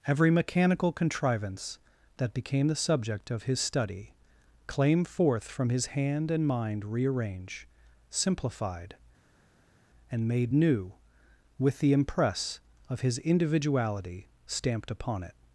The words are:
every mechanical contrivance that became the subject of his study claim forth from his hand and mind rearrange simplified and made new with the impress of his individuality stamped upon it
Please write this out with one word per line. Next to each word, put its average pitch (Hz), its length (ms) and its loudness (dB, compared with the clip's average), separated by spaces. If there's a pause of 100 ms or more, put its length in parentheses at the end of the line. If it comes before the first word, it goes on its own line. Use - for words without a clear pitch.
every 156 240 4
mechanical 180 600 2
contrivance 117 840 -2 (400)
that 120 160 -2
became 139 340 0
the 156 80 2
subject 113 540 -2
of 117 140 -4
his 131 160 -2
study 104 560 -4 (500)
claim 151 380 2
forth 147 400 2
from - 260 -4
his 123 180 -2
hand 147 440 -2
and 160 160 0
mind 110 380 -2
rearrange 110 840 -4 (420)
simplified 95 840 -4 (1160)
and 113 160 0
made 120 260 2
new 131 420 4 (680)
with 135 180 2
the 143 160 4
impress 139 680 0 (300)
of 127 120 -6
his 123 180 0
individuality 139 1080 0 (200)
stamped - 420 -2
upon 107 320 -6
it 85 140 -12 (180)